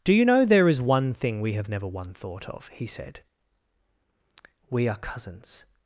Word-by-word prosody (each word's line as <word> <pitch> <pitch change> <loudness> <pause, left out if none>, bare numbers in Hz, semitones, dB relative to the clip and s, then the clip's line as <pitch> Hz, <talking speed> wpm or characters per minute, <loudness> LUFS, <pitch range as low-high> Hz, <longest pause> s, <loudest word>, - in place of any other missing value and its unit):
"Do 185 - +4
you 230 +4 +6
know 250 +2 +6
there 205 -6 +6
is 155 -6 +3
one 130 +1 +1
thing 115 -3 -4
we 110 0 -3
have 105 0 -6
never 100 -2 -6
one 90 -1 -11
thought - - -13
of," - - -15
he - - -11
said. - - -12 1.5
"We 120 -1 -1
are 110 -3 -3
cousins." 105 -5 -10
120 Hz, 185 wpm, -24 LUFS, 105-165 Hz, 1.5 s, you